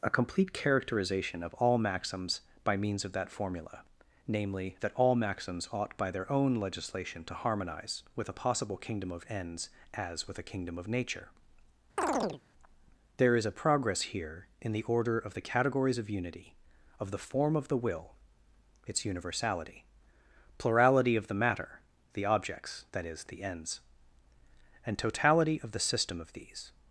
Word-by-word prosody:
A - - +3
complete 185 +10 +3
characterization 95 -10 +1
of 85 - -7
all 120 0 +5
maxims 95 -4 -1 0.2
by 100 - +3
means 100 0 -1
of 95 - -9
that 95 -1 -2
formula, 90 -5 -7 0.4
namely, 100 -3 -2
that - - -2
all 125 0 +6
maxims 95 -6 -2
ought - - -3
by 95 - -1
their 95 +3 -5
own 140 -2 +4
legislation 90 -4 -5
to - - -9
harmonize 100 -8 -3
with - - -4
a - - -7
possible - - -1
kingdom 100 -5 -5
of 85 0 -9
ends 85 -6 -6 0.2
as - - -4
with - - -10
a - - -10
kingdom 85 -2 -7
of 90 - -10
nature. 125 +2 -2 1.9
There 125 -2 +7
is 115 -2 +4
a 105 - -1
progress 145 -5 +3
here 80 +4 -6
in 115 - -3
the 110 +1 -2
order 115 -1 +2
of 105 -4 -6
the - - -5
categories 130 0 +2
of 110 -2 -5
unity 90 -5 -7 0.4
of 105 -2 -5
the 100 - -4
form 150 +3 +2
of 145 -3 0
the 145 -2 +1
will 120 -2 -3 0.7
(its - - 0
universality), 90 - -3 0.7
plurality 120 +1 +7
of 110 -1 -1
the 100 - -4
matter 100 - +1 0.3
(the 100 - -4
objects, 105 -2 0
that - - -4
is, 80 -2 -8
the 95 - -13
ends), 85 -7 -5 1.1
and - - -2
totality 155 +7 +5
of 115 - -9
the 115 - -4
system 85 - +2
of 80 - -14
these. - - -12
105 Hz, 160 wpm, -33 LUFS, 90-120 Hz, 1.9 s, There